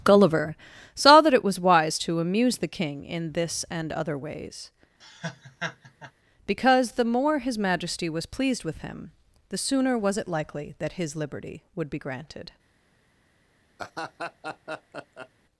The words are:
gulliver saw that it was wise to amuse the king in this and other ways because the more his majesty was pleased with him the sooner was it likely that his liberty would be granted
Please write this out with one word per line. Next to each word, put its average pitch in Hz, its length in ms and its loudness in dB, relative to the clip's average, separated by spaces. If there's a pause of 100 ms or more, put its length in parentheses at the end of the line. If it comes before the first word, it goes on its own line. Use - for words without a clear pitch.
gulliver 160 520 6 (400)
saw 294 260 10
that 302 120 4
it 247 100 2
was 190 160 -2
wise 170 400 4
to 165 200 -2
amuse 208 380 2
the 175 100 -4
king 143 380 -6
in 165 280 -6
this 170 360 -4
and 160 240 -6
other 156 240 -4
ways - 540 -12 (1800)
because 254 460 4
the 240 120 0
more 269 340 2
his 233 200 -4
majesty 180 500 -2
was 160 160 -6
pleased 262 380 -2
with 160 160 -6
him - 320 -12 (400)
the 196 80 -6
sooner 262 380 0
was 196 200 0
it 214 100 -6
likely 151 520 -6
that 156 140 -6
his 160 220 -6
liberty 151 480 -10 (120)
would 156 160 -6
be 156 80 -8
granted - 540 -12 (3000)